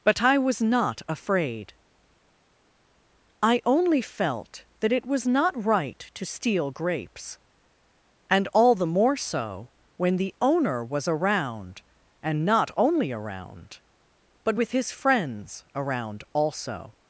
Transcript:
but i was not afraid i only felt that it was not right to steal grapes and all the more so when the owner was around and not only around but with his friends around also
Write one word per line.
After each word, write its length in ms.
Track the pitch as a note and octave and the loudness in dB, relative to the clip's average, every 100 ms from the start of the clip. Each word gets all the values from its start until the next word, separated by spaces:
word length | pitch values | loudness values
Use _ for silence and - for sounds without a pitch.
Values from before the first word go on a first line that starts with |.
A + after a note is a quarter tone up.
but 180 | - G#3 | 2 4
i 160 | A#3+ C#4 | 4 4
was 240 | C4 A#3 | 2 0
not 400 | A3 B3 E3 A2+ - | 2 2 0 -4 -8
afraid 640 | D#3 - F#3+ D3 A2+ G2+ _ _ _ _ _ _ _ _ _ _ _ _ _ _ _ _ _ | -6 0 0 0 -6 -12 _ _ _ _ _ _ _ _ _ _ _ _ _ _ _ _ _
i 180 | A3 A#3+ - | 2 2 4
only 360 | C#4+ F4+ D4 | 2 4 2
felt 640 | - - E3+ A#2 - - - _ | 0 -2 -2 -2 -10 -20 -20 _
that 120 | G#3+ | 0
it 140 | B3+ B3 | 0 0
was 200 | C#4 B3 | 0 2
not 380 | C4 E4+ F4 | 2 2 0
right 340 | G#3 G#3 C#3 - - | 0 2 0 -10 -18
to 100 | - | -12
steal 460 | G3 - A#3+ F#3+ C#3 | -10 -4 -2 0 -2
grapes 680 | C3 E3+ D#3+ F2+ - - - _ _ _ _ _ _ _ _ _ | -4 -4 -4 -8 -16 -18 -18 _ _ _ _ _ _ _ _ _
and 180 | F#3+ G3 | 0 4
all 200 | G#3+ A#3+ | 4 6
the 120 | G#3 E3 | 4 2
more 300 | E3+ A#3 C#4 | 4 2 0
so 540 | - D3+ A2 F#2 B2 _ _ - | -4 -4 -4 -8 -14 _ _ -2
when 200 | F3+ F#3 | 0 0
the 180 | G3 _ | -2 _
owner 440 | B3+ E4+ A#3+ B2 | 2 2 2 -2
was 220 | A#2 C#3+ D#3 | -4 -4 -2
around 760 | D#3 F#3+ G#3 C3+ A2+ F#2 F#2+ _ _ _ _ | 0 2 0 -2 -6 -12 -16 _ _ _ _
and 240 | D#3 D#3 E3+ | -2 0 2
not 240 | A3 D#3 - | 2 2 2
only 360 | B3 E4+ E3 | 2 2 -2
around 680 | A#2 G#2+ F#2+ F#2+ G2 F2+ - _ _ _ _ _ _ | -4 -6 -8 -10 -16 -18 -20 _ _ _ _ _ _
but 120 | - | -2
with 180 | G#3+ A3+ | -2 0
his 200 | B3+ A#3+ | -2 -4
friends 760 | - C4+ B3+ D3+ G#2+ G2+ - _ | -2 2 2 0 -6 -12 -18 _
around 480 | - C#3 B2 A2+ G#2 - | -6 -4 -4 -4 -10 -6
also 640 | D3+ D3+ - - F#2+ F2+ _ | -2 -2 -4 -8 -8 -10 _